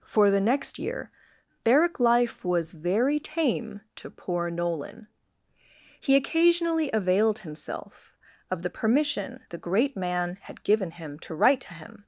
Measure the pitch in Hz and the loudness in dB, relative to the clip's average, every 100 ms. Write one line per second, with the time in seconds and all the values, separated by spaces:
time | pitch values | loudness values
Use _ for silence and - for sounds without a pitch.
0 | - 220 202 196 202 277 - - - - | 0 4 4 4 2 2 -2 -2 -6 -6
1 | - _ _ _ _ _ 226 269 339 339 | -10 _ _ _ _ _ 2 4 2 2
2 | 240 240 240 - 180 175 160 156 170 202 | 4 4 2 -2 0 0 -2 -4 -2 2
3 | 262 294 - - 302 170 - 202 _ - | 2 0 -4 0 0 0 -4 -12 _ -12
4 | - - - 175 170 170 175 160 - - | -12 -10 -4 -2 -2 -2 -2 -2 -6 -12
5 | 208 _ _ _ _ _ _ - - _ | -20 _ _ _ _ _ _ -20 -20 _
6 | - 269 269 330 339 339 339 320 311 220 | 2 2 4 4 4 4 0 0 0 0
7 | 185 185 220 208 165 151 - - - - | 2 2 2 0 -8 -8 -6 -8 -8 -20
8 | - _ _ _ _ 175 175 - 220 262 | -20 _ _ _ _ -4 -4 -2 2 2
9 | 294 - 185 - _ 165 170 196 277 196 | 2 -4 -6 -10 _ -8 0 2 2 -2
10 | 180 180 175 185 - - - 220 170 165 | -2 0 -2 -6 -12 -8 0 0 0 -6
11 | 156 147 - 156 226 277 - 160 - 202 | -10 -10 -10 0 2 2 -4 -12 -14 -16